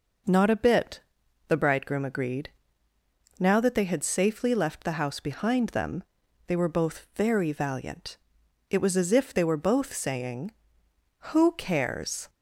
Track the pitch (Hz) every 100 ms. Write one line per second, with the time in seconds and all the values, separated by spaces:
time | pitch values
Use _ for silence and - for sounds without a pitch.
0 | _ _ - 185 202 220 240 202 - -
1 | _ _ _ _ _ 156 147 135 - 139
2 | 135 139 123 131 151 _ _ _ _ _
3 | _ _ _ _ 185 214 240 240 190 165
4 | - - 196 214 247 233 160 - - 160
5 | 147 - 147 139 214 254 226 - 78 143
6 | - _ _ _ - 175 175 170 160 -
7 | - - 220 220 165 147 139 131 - -
8 | - - _ _ _ _ _ 190 190 180
9 | 175 240 262 - 165 156 175 262 262 -
10 | 147 131 127 123 185 _ _ _ _ _
11 | _ _ - 311 330 330 - 160 127 -
12 | - - - _